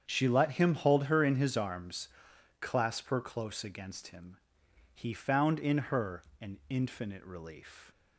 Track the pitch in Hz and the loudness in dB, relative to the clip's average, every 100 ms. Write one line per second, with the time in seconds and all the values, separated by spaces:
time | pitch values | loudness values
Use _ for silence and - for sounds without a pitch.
0 | - - 131 123 151 131 175 156 143 143 | -6 0 4 4 4 4 4 4 4 4
1 | 139 156 143 131 139 120 101 90 87 - | 4 2 4 2 2 0 -2 -6 -10 -12
2 | - - - - _ _ - 127 113 - | -14 -18 -20 -20 _ _ -2 0 0 -4
3 | - 127 - - 110 - 107 92 95 95 | -2 -4 -2 -6 -6 -8 -10 -10 -12 -12
4 | - 87 87 92 _ _ _ _ - - | -14 -16 -18 -20 _ _ _ _ -20 -8
5 | 120 110 - 139 151 156 143 147 120 131 | -8 -4 2 4 4 2 2 0 2 0
6 | 101 87 - - 104 98 - 131 127 - | -2 -6 -14 -16 -14 -14 -6 -2 -2 -4
7 | 110 95 92 90 82 78 - - - _ | -8 -8 -12 -12 -12 -14 -18 -20 -20 _
8 | _ | _